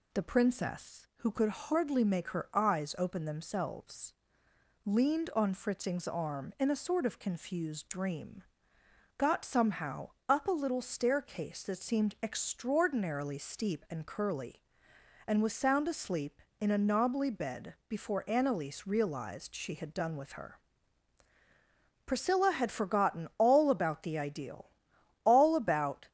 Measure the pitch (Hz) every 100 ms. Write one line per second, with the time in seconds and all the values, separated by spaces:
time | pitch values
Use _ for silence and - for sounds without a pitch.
0 | _ - 180 240 247 - 131 120 - -
1 | - _ 233 - 214 - - 311 302 262
2 | 208 185 170 175 - - 214 165 147 -
3 | 180 180 156 151 - 196 156 - - -
4 | - _ _ _ _ _ _ _ 202 208
5 | 277 320 330 220 202 190 - 190 202 175
6 | - 170 156 143 135 - 277 285 - 359
7 | 254 - 202 170 - 175 160 151 - 185
8 | 190 160 - - - _ _ _ _ _
9 | _ - 285 - - 247 226 165 151 143
10 | 135 _ - 285 403 339 277 254 - -
11 | 247 277 - - 160 - - 185 - 220
12 | 214 - 220 - - - 247 294 349 269
13 | 180 143 143 143 - - 214 156 - 165
14 | 156 - 208 147 123 - _ _ _ -
15 | - - - 214 214 - 262 269 302 320
16 | - 170 143 _ _ _ 208 202 208 208
17 | 247 269 277 208 143 123 - - _ 214
18 | - 196 - 233 269 196 143 - 190 214
19 | 208 135 107 107 - - - 165 151 170
20 | 165 156 139 - - - _ _ _ _
21 | _ _ _ _ _ _ _ _ _ _
22 | - 262 - 370 392 294 240 - 190 208
23 | 196 165 160 - 233 277 302 185 165 151
24 | 165 156 147 147 135 - - _ _ _
25 | _ _ 214 247 311 320 208 151 143 -
26 | -